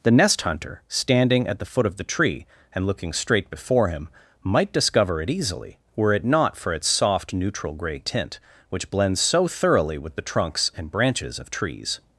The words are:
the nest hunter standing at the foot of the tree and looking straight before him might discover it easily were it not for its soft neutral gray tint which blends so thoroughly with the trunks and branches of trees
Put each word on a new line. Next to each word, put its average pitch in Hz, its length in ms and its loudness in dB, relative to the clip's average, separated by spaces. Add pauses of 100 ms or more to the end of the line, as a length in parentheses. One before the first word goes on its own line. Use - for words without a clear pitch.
the 117 80 6
nest 165 300 6
hunter 78 460 -6
standing 123 600 2
at 101 120 -6
the - 60 -6
foot 123 200 0
of 92 120 -2
the - 60 -10
tree 98 420 -2 (280)
and 92 140 -2
looking 92 260 -4
straight - 360 0
before 120 400 0
him 78 200 -8 (340)
might 143 300 0
discover 95 480 2
it 85 80 -4
easily 101 480 -6 (180)
were 107 180 2
it 104 120 0
not 139 320 2
for 90 160 -4
its 78 140 -4
soft - 460 0
neutral 92 400 -4
gray 78 260 -6
tint - 400 -6 (320)
which - 180 -8
blends 98 300 2
so 175 300 2
thoroughly 85 480 2
with 73 180 -10
the - 80 -6
trunks - 560 -2
and 78 140 -8
branches 101 480 -2
of 64 100 -14
trees 57 500 -6 (180)